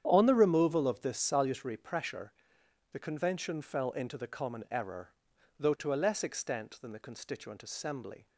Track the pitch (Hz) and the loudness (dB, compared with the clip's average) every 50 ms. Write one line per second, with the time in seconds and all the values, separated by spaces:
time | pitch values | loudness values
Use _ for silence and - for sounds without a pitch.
0 | - 311 175 190 220 254 262 226 214 185 165 160 170 160 160 165 143 131 113 - | 4 8 6 8 8 8 8 8 8 8 8 6 6 6 4 2 2 2 0 0
1 | - 131 120 - - - 147 139 135 135 131 - - 131 110 - _ - - 165 | -4 -4 -4 -2 -2 0 2 2 2 2 -2 -4 -6 -8 -8 -8 _ -6 -6 -4
2 | - - - - 95 - _ _ _ _ _ _ _ _ _ _ _ _ - 143 | -4 -6 -8 -10 -12 -12 _ _ _ _ _ _ _ _ _ _ _ _ -14 -10
3 | - 170 156 147 170 180 185 175 - - 165 156 143 - - 143 131 127 - 143 | -8 -8 -4 -2 -2 -2 -2 -2 -4 -6 -6 -6 -6 -6 -4 -2 -2 -2 -2 -4
4 | 127 120 - 113 120 117 - - 147 123 120 113 107 _ - 123 107 95 87 90 | -6 -6 -6 -10 -10 -10 -6 -6 -6 -6 -6 -8 -8 _ -4 -4 -4 -4 -8 -10
5 | 92 - _ _ _ _ _ _ _ _ _ _ 139 151 147 _ - 147 139 143 | -12 -14 _ _ _ _ _ _ _ _ _ _ 0 0 0 _ -2 -2 -2 0
6 | 170 214 208 - - 151 - - - - 131 113 107 - - - - 120 107 107 | 0 0 0 -2 -6 -6 -6 -8 -6 -6 -6 -6 -6 -12 -14 -14 -12 -12 -12 -12
7 | - - 117 - - - 139 - - - 107 101 - - - - - 151 143 131 | -12 -14 -16 -16 -10 -10 -10 -10 -8 -14 -14 -14 -14 -12 -12 -8 -6 -6 -6 -6
8 | 110 101 - - - _ _ | -8 -12 -14 -16 -20 _ _